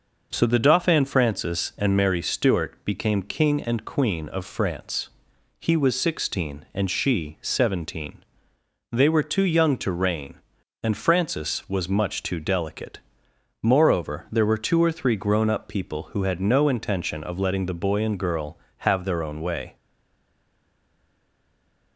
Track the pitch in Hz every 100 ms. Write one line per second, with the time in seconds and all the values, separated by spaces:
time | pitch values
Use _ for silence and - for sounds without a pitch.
0 | _ _ _ - 120 120 131 175 - 160
1 | 135 135 120 101 87 85 - - 104 98
2 | 98 90 - - 139 101 80 _ - 101
3 | 110 104 95 - 151 147 - 113 - -
4 | 123 82 78 95 - - 98 73 - -
5 | - _ _ _ _ _ - 165 139 -
6 | 127 - - 98 78 71 - - 95 -
7 | 139 107 76 - - - 117 92 80 80
8 | 76 - _ _ _ _ _ _ _ 117
9 | 147 160 147 - 196 160 160 131 - 87
10 | 92 82 69 - _ _ _ _ 110 104
11 | - 175 160 - 76 - - 95 87 101
12 | 95 - - 85 78 92 80 - - -
13 | _ _ _ _ _ _ 113 135 156 95
14 | 78 76 - 113 107 110 - 165 170 160
15 | 131 107 104 107 110 107 - 101 90 76
16 | - 101 95 87 98 131 151 120 - 95
17 | - 80 76 90 95 95 92 85 98 101
18 | 110 98 90 82 73 - _ _ 107 98
19 | 95 85 78 76 87 78 62 _ _ _
20 | _ _ _ _ _ _ _ _ _ _
21 | _ _ _ _ _ _ _ _ _